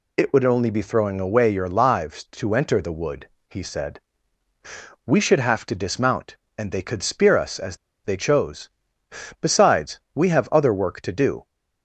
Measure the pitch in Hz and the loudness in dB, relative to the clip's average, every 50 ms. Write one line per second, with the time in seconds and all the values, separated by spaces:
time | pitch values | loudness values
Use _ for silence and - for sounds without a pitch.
0 | _ _ _ - 165 - - 135 123 127 120 123 120 113 104 110 98 - - 113 | _ _ _ -2 0 2 2 2 4 4 2 2 0 0 -2 -4 -4 0 0 0
1 | 107 101 98 95 92 92 104 123 120 110 104 95 92 92 90 107 123 131 120 101 | 0 0 -2 -4 -4 0 2 4 4 4 2 0 -4 -2 2 2 2 4 2 0
2 | 80 78 - - - _ - - - 104 104 123 156 - 131 101 82 87 82 78 | -2 -8 -12 -16 -20 _ -10 -6 -4 0 0 0 0 0 0 -2 0 -4 -6 -6
3 | 82 78 71 67 - _ _ _ _ _ - 98 85 - - 78 71 73 73 - | -6 -8 -8 -10 -14 _ _ _ _ _ -12 -10 -10 -8 -8 -6 -6 -8 -10 -14
4 | _ _ _ _ _ _ _ _ _ _ _ _ _ - - - - - - _ | _ _ _ _ _ _ _ _ _ _ _ _ _ -20 -20 -18 -20 -20 -20 _
5 | _ - 139 208 196 - 202 147 120 123 117 107 - - 110 92 98 90 - - | _ 2 2 2 4 4 2 4 4 0 0 0 -2 -8 -6 -4 -4 -6 -2 0
6 | 120 131 117 - - - - _ _ _ _ - 107 95 101 95 92 - 120 101 | 0 0 0 -2 -6 -12 -20 _ _ _ _ -8 -8 -4 -4 -6 -6 -6 -8 -6
7 | - - - - 202 208 170 98 76 - - - 95 95 90 _ _ _ _ _ | -6 -8 -2 2 4 4 4 4 0 -2 -8 -10 -10 -10 -12 _ _ _ _ _
8 | _ - 98 92 - - 147 139 98 73 73 - - _ _ _ _ _ _ _ | _ -6 -6 -4 0 0 2 2 0 -2 -8 -14 -18 _ _ _ _ _ _ _
9 | _ _ - - - - - _ - 160 - - 208 165 113 85 78 - - _ | _ _ -18 -18 -18 -18 -12 _ -4 -2 4 6 6 6 6 2 0 -6 -14 _
10 | _ _ _ 135 170 190 165 143 110 - - 156 143 127 104 92 101 87 - - | _ _ _ 0 0 2 2 2 0 2 2 2 4 2 0 0 -2 -4 -4 -8
11 | - - 90 120 139 110 69 57 - _ _ _ _ _ _ _ | -10 -8 -2 0 0 0 0 -4 -12 _ _ _ _ _ _ _